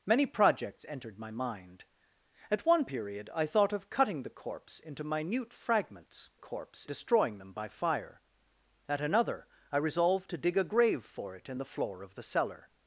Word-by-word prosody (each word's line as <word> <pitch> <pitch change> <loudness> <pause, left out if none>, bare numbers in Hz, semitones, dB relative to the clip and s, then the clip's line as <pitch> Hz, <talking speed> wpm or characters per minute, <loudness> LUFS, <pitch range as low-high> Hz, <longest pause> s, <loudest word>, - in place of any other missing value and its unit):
Many 235 +8 +5
projects 210 -5 +3
entered 120 -8 -9
my 110 0 -9
mind. 105 -7 -7 0.6
At 210 0 0
one 335 -3 +6
period 105 - -7
I 160 -1 +2
thought 205 +6 +4
of 200 -1 -5
cutting 215 - +2
the - - -8
corpse - - -1
into 150 -1 -7
minute 175 +12 -3
fragments, 225 -3 -1
corpse - - -1
destroying 210 - +4
them 95 0 -16
by 105 +2 -6
fire. 110 - -3 0.7
At 145 0 -1
another, 215 +10 +1 0.2
I 145 - +2
resolved 170 +5 +3
to 175 - -4
dig 175 +6 0
a 190 - +5
grave 225 - +3
for 100 -3 -9
it 95 - -13
in 130 0 -6
the 135 - -5
floor 95 -7 -4
of 95 0 -16
the - - -8
cellar. - - +1
155 Hz, 175 wpm, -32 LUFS, -, 0.7 s, one